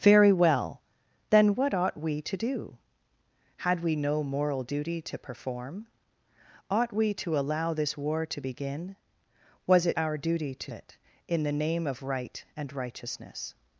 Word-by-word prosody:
Very 205 0 +10
well, 175 -3 +3 0.5
then 210 -1 +7
what 275 +5 +1
ought 180 -4 0
we 155 -1 -2
to 190 +5 -4
do? 250 +4 -4 0.8
Had 180 -1 0
we 160 -2 +1
no 150 +1 0
moral 140 -1 -1
duty 150 +6 -3
to - - -7
perform? 130 - -8 0.8
Ought 230 +3 +1
we 215 -1 +2
to 165 -5 -1
allow 155 +4 0
this 150 -1 -1
war 155 +3 -1
to 145 - -5
begin? 140 +8 -6 0.7
Was 180 -1 +7
it 170 - +1
our 155 -1 0
duty 155 -3 -2
to - - -8
it, - - -14 0.3
in 165 -2 0
the 145 - 0
name 160 +3 0
of 135 -2 -3
right 135 -2 -5
and 145 -2 -6
righteousness? 125 -3 -7
155 Hz, 155 wpm, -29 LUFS, 140-180 Hz, 0.8 s, Very